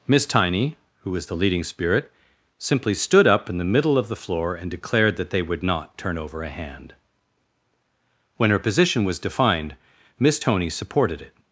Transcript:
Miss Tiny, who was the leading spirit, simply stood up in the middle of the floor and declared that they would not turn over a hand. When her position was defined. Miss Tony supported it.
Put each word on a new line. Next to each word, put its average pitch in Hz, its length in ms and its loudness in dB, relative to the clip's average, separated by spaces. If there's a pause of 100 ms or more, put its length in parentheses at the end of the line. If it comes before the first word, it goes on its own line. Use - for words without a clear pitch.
Miss 139 180 4
Tiny, 104 520 0 (260)
who 95 80 -6
was 90 160 -6
the 90 100 -6
leading 87 280 0
spirit, 90 480 -2 (460)
simply 123 360 -2
stood 185 320 4
up 107 220 4
in 90 100 -4
the 90 60 -2
middle 139 340 2
of 113 100 0
the 107 80 -6
floor 85 400 -4
and 87 140 -10
declared 107 460 0
that 90 140 -6
they 95 120 0
would 82 220 -4
not 85 340 -4
turn 87 200 -6
over 80 260 -8
a 76 60 -8
hand. 71 440 -14 (1400)
When 110 120 2
her 101 100 2
position 117 440 0
was 92 160 -2
defined. 87 560 0 (420)
Miss 147 220 2
Tony 90 320 0
supported 95 520 -2
it. - 120 -18 (180)